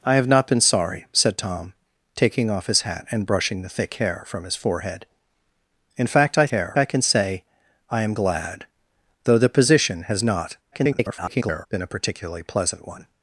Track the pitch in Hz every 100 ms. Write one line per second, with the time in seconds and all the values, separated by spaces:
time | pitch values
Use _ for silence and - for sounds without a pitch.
0 | - 135 127 135 - 120 - 104 85 92
1 | - - 113 101 101 87 90 _ _ _
2 | _ - 117 - 113 98 - 104 107 87
3 | - 113 98 95 - 95 92 - 101 -
4 | 104 85 - 92 92 - 113 85 98 85
5 | - _ _ _ _ _ _ _ _ -
6 | 120 147 143 - 147 110 87 - 135 135
7 | - 113 98 95 _ _ _ _ _ 113
8 | 110 107 98 80 80 - - _ _ _
9 | _ _ - 117 123 - 127 156 - 87
10 | - 101 113 92 80 - _ - 143 135
11 | 107 - 92 - 107 78 - 98 90 98
12 | - 90 85 85 85 104 90 80 80 85
13 | 82 _